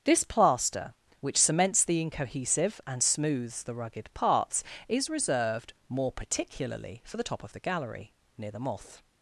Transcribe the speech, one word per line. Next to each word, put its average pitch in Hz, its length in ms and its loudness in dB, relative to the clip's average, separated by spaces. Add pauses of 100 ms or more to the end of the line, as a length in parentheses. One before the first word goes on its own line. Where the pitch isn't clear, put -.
This 330 200 6
plaster, - 720 2 (240)
which - 180 -2
cements 180 480 4
the 165 180 2
incohesive 147 840 -2
and 127 160 -2
smooths 131 580 0
the 120 140 -8
rugged 113 400 -8
parts, - 480 2 (260)
is 269 220 -2
reserved 120 640 -2 (160)
more 131 200 0
particularly 110 920 -6
for - 140 -12
the 233 80 -6
top - 180 -6
of - 100 -14
the - 60 -16
gallery, 139 540 -6 (260)
near 107 140 -8
the 107 80 -10
moth. 123 420 -8 (200)